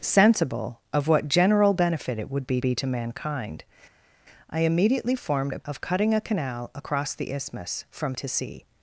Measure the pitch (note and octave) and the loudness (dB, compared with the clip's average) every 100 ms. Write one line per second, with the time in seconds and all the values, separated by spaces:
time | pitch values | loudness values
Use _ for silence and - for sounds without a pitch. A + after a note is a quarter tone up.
0 | - G3 G#3+ A3+ C#3 A#2+ G#2+ A#2 _ D3 | 2 6 6 6 0 -2 -6 -10 _ -2
1 | C#3+ D#3 D3 F3 F#3 G#3 G3+ F3+ F3 E3 | 4 2 4 2 4 6 4 4 0 0
2 | - A2 G#2+ C#3 C3 B2+ B2+ B2 C3 B2 | -2 -4 -2 -4 0 0 0 0 -2 -2
3 | A#2 - D3+ C#3+ G#2+ D#2 - _ - _ | -4 -6 -6 -6 -6 -10 -14 _ -20 _
4 | _ _ - - - D#3+ E3 E3 G#3+ C4+ | _ _ -20 -20 -6 0 2 4 4 2
5 | - C4 - C#3+ C#3 - - D3 - F#3 | 0 -2 0 -2 -2 -6 -8 -10 -2 0
6 | G#3+ A3 - G3 C3+ A#2+ A#2+ - - C#3 | 2 0 0 -2 -2 -6 -8 -12 -4 -2
7 | C#3+ - C#3 C#3 - A#2+ F2+ - - - | -2 -6 -4 -4 -6 -10 -8 -10 -12 -6
8 | C#3 C3 C3 - A#2+ - _ _ | -4 -4 -6 -6 -6 -10 _ _